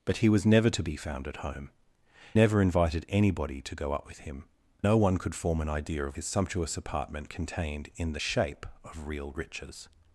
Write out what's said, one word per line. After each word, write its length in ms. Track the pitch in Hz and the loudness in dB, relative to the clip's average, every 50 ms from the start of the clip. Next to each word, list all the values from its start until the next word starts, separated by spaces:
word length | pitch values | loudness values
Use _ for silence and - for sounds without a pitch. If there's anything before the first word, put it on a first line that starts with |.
| _ | _
But 120 | - 92 | -2 0
he 120 | - 120 107 | 4 4 4
was 160 | 107 104 92 | 4 6 6
never 240 | 107 110 113 110 117 | 8 8 8 6 6
to 140 | 110 - 85 | 2 0 -4
be 120 | 82 78 | -4 -6
found 320 | - - 82 73 65 69 | -6 -8 -8 -8 -6 -8
at 100 | 71 71 | -10 -10
home; 320 | - - 76 65 69 71 - _ _ _ _ _ _ _ _ _ - - - | -8 -8 -8 -8 -8 -12 -14 _ _ _ _ _ _ _ _ _ -20 -20 0
never 280 | - 110 110 110 107 104 | 4 4 6 6 6 4
invited 460 | 98 92 85 87 85 82 80 82 78 - | 4 6 6 4 4 4 2 -2 -4 0
anybody 540 | 98 101 104 98 87 78 73 69 67 67 | 2 4 4 4 2 0 -4 -6 -6 -10
to 140 | - - 78 | -10 -12 -10
go 160 | 76 73 71 | -6 -4 -4
up 140 | 71 69 - | -4 -4 -6
with 140 | - - - | -12 -20 -16
him, 240 | - - 69 65 - _ _ _ _ _ _ _ - | -14 -14 -14 -14 -16 _ _ _ _ _ _ _ 2
no 140 | 101 110 | 4 4
one 200 | 113 107 - 95 | 6 6 4 2
could 180 | 90 - 87 82 | 2 -2 -6 -8
form 260 | - - 90 82 80 | -4 -2 -2 0 0
an 80 | 78 76 | -2 -2
idea 360 | 73 76 73 82 82 71 71 | -4 -4 -4 -4 -4 -4 -4
of 120 | 69 69 | -6 -6
his 120 | - - | -8 -10
sumptuous 520 | - - 104 95 85 - 90 82 - - | -4 -2 -2 -2 -2 -2 -4 -4 -4 -6
apartment 520 | - - - - 76 65 - 76 73 73 - | -8 -8 -6 -6 -6 -6 -6 -10 -12 -12 -10
contained 600 | - - 82 - - - 85 76 73 73 73 - _ | -8 -8 -8 -6 -4 -6 -4 -4 -6 -8 -10 -12 _
in 180 | - 87 82 73 | -6 -6 -4 -4
the 60 | 73 | -6
shape 480 | - - - 127 98 71 69 _ - - - - - | -6 -4 0 0 -2 -2 -4 _ -14 -16 -16 -18 -20
of 220 | - - 80 76 73 | -16 -14 -12 -8 -8
real 240 | 76 71 71 71 | -8 -8 -8 -8
riches. 560 | 67 - 78 - - - - - 71 - - _ _ _ _ _ | -8 -8 -10 -10 -12 -14 -14 -14 -16 -18 -20 _ _ _ _ _